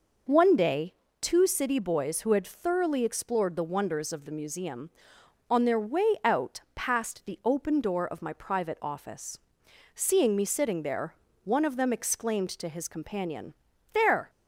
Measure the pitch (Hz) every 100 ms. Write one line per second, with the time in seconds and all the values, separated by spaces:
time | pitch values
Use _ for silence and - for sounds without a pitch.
0 | _ _ - 294 370 277 165 139 170 _
1 | _ _ - 339 370 - 269 269 180 160
2 | 139 160 226 208 185 - 349 359 349 277
3 | 226 - - 233 190 165 160 185 202 151
4 | 156 156 147 151 151 175 180 120 156 _
5 | - - - _ _ 240 240 226 214 320
6 | 440 415 233 165 131 - _ - - 240
7 | 220 - - 185 226 269 - 294 226 180
8 | 175 165 160 156 - 190 165 - 147 143
9 | - 110 - - _ _ _ - - -
10 | - 381 247 202 202 - 277 170 147 113
11 | 156 _ _ _ 185 262 311 247 254 226
12 | - - 226 214 185 - 170 160 - 165
13 | 156 202 175 135 98 - _ _ _ 427
14 | 427 196 - _